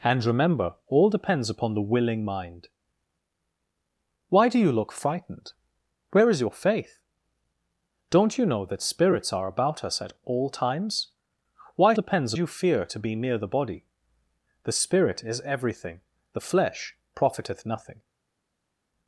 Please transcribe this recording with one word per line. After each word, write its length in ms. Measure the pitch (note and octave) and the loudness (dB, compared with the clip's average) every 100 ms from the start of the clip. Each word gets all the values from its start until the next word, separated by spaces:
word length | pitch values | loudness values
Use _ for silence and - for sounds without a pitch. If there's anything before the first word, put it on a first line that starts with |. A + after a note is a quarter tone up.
And 220 | A#2+ B2+ | 2 2
remember, 480 | A2+ A#2 E3 C#3+ F2 - _ | 2 2 2 2 -2 -6 _
all 220 | C#3 G#3 | 4 4
depends 400 | G#3 - E3 A2 | 2 0 -2 -2
upon 260 | A2 A#2 | -4 -2
the 120 | G#2+ G#2 | -2 0
willing 380 | B2 A#2 A2 | 2 2 -2
mind. 440 | G#2 G2 F2 F2 - _ _ _ _ _ _ _ _ _ _ _ _ _ _ _ _ | -4 -6 -8 -16 -20 _ _ _ _ _ _ _ _ _ _ _ _ _ _ _ _
Why 200 | F#3+ A#3+ | 4 6
do 80 | A#3+ | 4
you 140 | F#3 | 4
look 200 | A2 G#2 | 2 -2
frightened? 600 | - C#3 F3 - - - _ _ _ _ _ _ | -4 -4 -4 -10 -16 -16 _ _ _ _ _ _
Where 180 | F#3+ A#3 | 4 4
is 120 | E3+ | 2
your 100 | A2 | -2
faith? 460 | - F#3 G#3+ - _ _ _ _ _ _ _ _ _ _ _ _ | 0 -2 -2 -6 _ _ _ _ _ _ _ _ _ _ _ _
Don't 280 | F3 G#3+ - | 4 4 2
you 80 | |
know 200 | A3 A2 | 0 0
that 160 | F#2+ G2 | -4 -6
spirits 500 | - - F3+ C3 - | -6 0 2 2 -2
are 160 | F#2+ F#2+ | -4 -4
about 360 | F#2+ C#3 D#3 | -2 -2 -2
us 180 | F#2+ - | -6 -6
at 120 | G2+ - | -8 -12
all 240 | - B2 C#3 | -4 -2 -2
times? 600 | - B2+ D3 G#3+ - - _ _ _ _ _ - | -2 -2 -2 -4 -6 -8 _ _ _ _ _ -14
Why 180 | - G3 | 2 4
depends 400 | A3 - F#3+ A#2+ A#2+ | 4 2 0 0 -2
you 100 | E3+ | -4
fear 380 | - F#3 C3 F2 | -2 0 0 -2
to 120 | A2 | -6
be 160 | A2 | -4
near 220 | A2 B2+ A#2 | -4 -2 -2
the 100 | G#2 | -2
body? 380 | C#3 B2+ D#2+ _ _ _ _ _ _ _ _ | -2 -2 -8 _ _ _ _ _ _ _ _
The 80 | - | -6
spirit 500 | - - F#3 D3 - | -4 0 2 2 0
is 160 | A2+ A#2+ | -6 -8
everything; 600 | - C#3 A#2+ - F#2 E2+ _ _ _ | -6 -2 -2 -4 -12 -14 _ _ _
the 80 | - | -10
flesh 560 | - F#3 C#3 - - _ _ | 0 2 2 -2 -16 _ _
profiteth 540 | - C3+ - - G2 A2 | 0 0 0 -10 -10 -6
nothing.' 340 | A2+ - - _ _ _ _ _ _ _ _ _ _ | -8 -8 -20 _ _ _ _ _ _ _ _ _ _